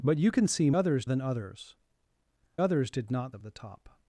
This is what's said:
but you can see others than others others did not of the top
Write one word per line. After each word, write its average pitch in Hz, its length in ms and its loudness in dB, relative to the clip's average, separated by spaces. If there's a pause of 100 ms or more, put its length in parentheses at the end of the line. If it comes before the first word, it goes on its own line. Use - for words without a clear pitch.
but 151 140 4
you 185 140 4
can 226 160 4
see 151 260 4
others 156 340 2
than 131 160 -2
others 120 560 -8 (840)
others 165 340 0
did 113 180 -6
not 127 260 -4
of 98 100 -18
the 107 80 -16
top - 400 -18 (180)